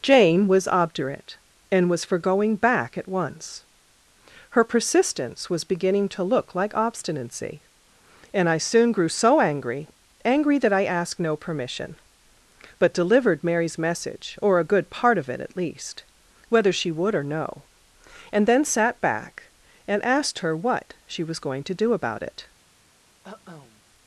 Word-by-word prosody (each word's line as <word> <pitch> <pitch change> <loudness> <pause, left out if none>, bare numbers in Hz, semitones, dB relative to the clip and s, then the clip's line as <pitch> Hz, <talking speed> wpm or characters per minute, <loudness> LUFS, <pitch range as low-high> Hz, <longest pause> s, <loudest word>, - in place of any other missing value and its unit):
Jane 205 - +7
was 190 -1 +3
obdurate, 165 -6 -2 0.3
and 185 -2 +4
was 175 0 0
for 185 - 0
going 195 +5 +1
back 230 +2 +1
at - - -8
once. 190 -1 -7 0.9
Her 235 - +5
persistence 235 - 0
was 170 -4 -3
beginning 190 +2 0
to 190 - -5
look 190 +1 -1
like 200 +3 -2
obstinacy, 180 - -5 0.7
and 185 -4 +2
I 165 - +3
soon 230 +8 +4
grew 180 -6 +1
so 230 - +5
angry 145 - -1 0.3
angry 285 +4 +3
that 230 -6 +3
I 195 0 +3
asked 175 -1 -3
no 160 -3 -1
permission, 150 -5 -8 0.8
but 175 - +3
delivered 180 - +3
Mary's 170 -1 -1
message, 170 +1 -5
or 195 -4 +4
a 165 - -2
good 200 -4 +1
part 240 -1 +3
of 140 -7 -5
it, 125 - -7
at - - -13
least, 180 -2 -7 0.5
whether 225 -5 +5
she 180 0 -1
would 180 +7 -1
or - - -1
no, 155 +2 -7 0.7
and 210 0 +3
then 245 +6 +5
sat 240 -5 +1
back - - -4 0.4
and 205 0 -1
asked 265 +4 +1
her 160 -4 -2
what 240 +9 -3
she 175 - -6
was 165 0 -7
going 140 -2 -6
to 190 - -6
do 220 +6 +1
about - - -4
it. - - -12
190 Hz, 155 wpm, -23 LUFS, 165-225 Hz, 0.9 s, Jane